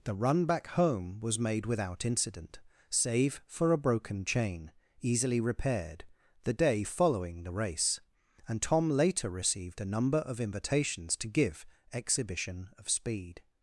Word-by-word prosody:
The 110 - -4
run 135 - +3
back 170 -1 0
home 105 - +1
was 115 0 0
made 110 -2 -1
without 105 -5 -3
incident, 120 -1 -1 0.3
save 130 +4 +3
for 165 0 +1
a 165 - +6
broken 115 -8 -1
chain, 90 -9 -1 0.3
easily 120 0 +2
repaired, 115 - -2 0.4
the - - -1
day 105 - +3
following 95 - +1
the 90 - -9
race, 95 -4 +1 0.5
and 110 -2 -5
Tom 160 0 +3
later 160 +6 +3
received 90 0 -1
a - - -4
number 125 +10 +1
of 130 -5 -5
invitations 105 - 0
to 115 - -6
give 110 - 0 0.3
exhibition 95 +1 -2
of 105 - -18
speed. 95 -7 -2
115 Hz, 145 wpm, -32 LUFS, 95-135 Hz, 0.5 s, a